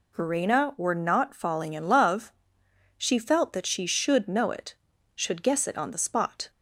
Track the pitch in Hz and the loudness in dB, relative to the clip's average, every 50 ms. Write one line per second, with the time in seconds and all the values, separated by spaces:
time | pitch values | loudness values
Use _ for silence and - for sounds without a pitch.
0 | _ _ _ - 170 160 170 170 175 196 233 262 285 285 277 - 180 175 175 170 | _ _ _ -6 -4 -2 -2 -2 2 2 4 2 2 0 -4 -2 -2 0 0 0
1 | 165 170 175 233 277 - - - - 170 160 160 156 156 156 151 160 175 240 277 | 2 2 2 2 2 -2 -6 -6 -4 -2 -2 -2 -4 -6 -6 -6 0 2 4 4
2 | 233 175 180 226 220 - _ _ _ _ _ _ _ _ _ _ _ _ _ _ | 4 4 2 -2 -6 -14 _ _ _ _ _ _ _ _ _ _ _ _ _ _
3 | - - 254 233 233 - 302 330 320 - - 185 180 - - - 180 170 - - | -2 0 0 0 2 2 2 2 2 0 -2 -6 -4 -4 -4 -4 -2 -2 -2 -2
4 | - - 285 247 202 202 185 220 240 185 - - _ - - _ _ _ _ _ | 2 4 4 4 2 0 0 0 0 0 -2 -6 _ -18 -20 _ _ _ _ _
5 | _ _ _ - - - 185 165 - 254 285 269 - - - - 151 - - - | _ _ _ -8 -4 -4 -4 0 0 0 2 2 -2 -4 -4 -6 -8 -6 -4 -6
6 | - - - 240 196 - - - - - _ _ | -6 -2 0 0 -2 -2 -4 -10 -14 -14 _ _